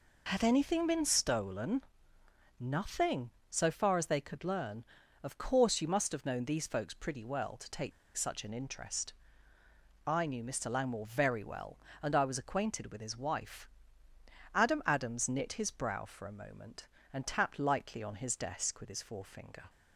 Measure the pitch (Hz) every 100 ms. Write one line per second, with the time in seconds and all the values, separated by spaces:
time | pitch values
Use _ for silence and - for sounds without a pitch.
0 | _ _ - 190 233 262 277 330 330 330
1 | 302 - - 117 98 95 127 262 - _
2 | - - - _ - _ 123 143 208 -
3 | 349 185 123 _ _ - 165 - 208 180
4 | 160 147 - 139 175 190 117 107 - -
5 | _ _ 139 - - 254 226 - 156 196
6 | - 147 139 123 123 156 - 120 98 -
7 | - 139 110 139 101 107 - - 143 -
8 | _ - - - 107 113 135 - - -
9 | - - - - - - - - - -
10 | - 165 160 123 117 - - 123 131 117
11 | 110 120 139 117 98 - 50 - - -
12 | 147 147 135 135 - 190 214 - - 104
13 | 110 113 139 139 - - - - - -
14 | - - - - - 185 233 311 - 143
15 | 123 120 - 131 - - 214 - 123 101
16 | 104 - 98 104 104 101 104 - - -
17 | - 135 131 - 190 - 143 135 - -
18 | 104 104 131 - 98 90 - - - 127
19 | - 104 92 - - - - _ _